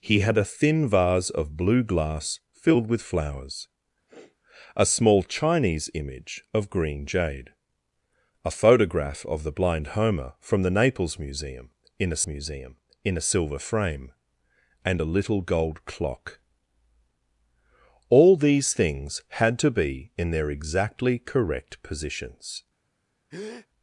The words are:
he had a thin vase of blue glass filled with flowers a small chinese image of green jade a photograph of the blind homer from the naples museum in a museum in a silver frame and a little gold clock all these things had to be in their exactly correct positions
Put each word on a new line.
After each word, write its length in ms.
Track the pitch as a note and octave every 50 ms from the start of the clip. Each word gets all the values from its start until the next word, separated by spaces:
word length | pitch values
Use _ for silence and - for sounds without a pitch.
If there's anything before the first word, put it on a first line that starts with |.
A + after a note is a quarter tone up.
he 200 | - - G#2+ G2
had 160 | F#2+ A2+ G#2+
a 80 | G#2+ G2
thin 420 | - - - D3+ D3 D#3 D#3+ D3+
vase 420 | A#2 G#2 F#2+ F2+ F2+ F2+ F#2 F2+ -
of 260 | - - D#2 D2 D2+
blue 280 | D#2 F2 F#2+ A#2 B2+ A#2
glass 560 | G#2 F#2 E2+ D#2 D#2 D#2 D2+ - - - - _ _
filled 380 | _ _ - D#3+ D#3+ A#2+ A2+ G#2+
with 140 | A#2 G#2+ -
flowers 640 | - - E2 D2+ D2 C#2 C2+ C2+ C#2 - - - _ _ _ _ _ _ _ _ _ - - - _ _ _ _ _ - - - - -
a 100 | - G2+
small 380 | - - - A#2+ A2 G#2 G2
chinese 680 | F2+ - - - D#3 D#3 E3+ E3 B2+ F#2 D#2+ D2+ - - -
image 480 | D#2+ D2 C#2 C2 B1+ - - - - _ _
of 160 | - G#2+ G2+ -
green 380 | - F#2 D#2+ D2+ C#2+ C#2+ C#2+
jade 460 | C#2 - F2+ E2+ D#2 C#2 C2+ A#1+ - _ _ _ _ _ _ _ _ _ _ _ _ _ _ _ _ _ _
a 80 | _ D#2+
photograph 720 | - - - A2 B2 A#2+ G#2+ E2+ - E2 C#2+ C#2+ C#2+ - -
of 200 | - D#2+ D2+ D2+
the 80 | D#2
blind 360 | D2 - F#2 F2+ E2+ D#2+ D2+ - - G#2+
homer 340 | A2 A2+ G2+ D2+ B1+ B1 - _
from 220 | _ - - G2
the 80 | F#2 F2+
naples 460 | F2+ G#2 A#2+ C3+ - - F#2+ D#2 -
museum 540 | - D2+ C#2 C#2 C#2 D2 C2+ B1+ A#1+ B1+ - _ _ _ _ _
in 140 | _ F#2 F2+
a 120 | D#2 - -
museum 520 | - D2 C#2+ C#2+ D2+ D2 C2+ B1+ B1+ C2 _ _ _ _ _
in 140 | _ G2 F#2
a 120 | E2 -
silver 340 | - - F#2+ E2 D2 C#2+ C#2
frame 500 | - - - A2 G#2 F2 D2 C#2 C2 C2 _ _ _ _ _ _ _ _ _ _ _ _ _ _ _
and 160 | F#2+ F#2 E2
a 140 | D#2 D#2
little 300 | E2 G2+ G2 - A2 G2
gold 420 | F2 - F2 E2 D#2+ D#2+ D#2 - _
clock 560 | - - - E2 C#2+ B1+ _ _ - - _ _ _ _ _ _ _ _ _ _ _ _ _ _ _ _ _ _ _ _ _ _ _ _ _ _ _ _ _ _ _ _ _ _ _
all 280 | - D3 E3 F#3 F#3+
these 360 | D3+ D3 D3 C#3+ C#3+ C#3 -
things 480 | - - G2+ D#2+ C#2+ C#2 C#2 C#2+ - - _ _
had 300 | - - A2+ A2+ B2 -
to 120 | - D3
be 420 | A#2+ G#2 E2 C#2 C2+ C2 - - _
in 140 | - F2 E2+
their 180 | E2 D#2+ D2+ D2
exactly 680 | D2 D2 D2+ D2+ E2 F#2 G2+ G#2+ _ - B2 B2+ B2 A#2
correct 640 | _ - - C3+ A2+ E2 C#2 B1+ _ _ - _
positions 800 | - - D#2 D2 D2+ C#2+ - - - A#1 - _ - - - - _ _ _ _ _ _ _ _ _ _ _ _ _ _ D#3 F3+ G#3 G#3+ A#3 A#3+ G#3+ _ _ _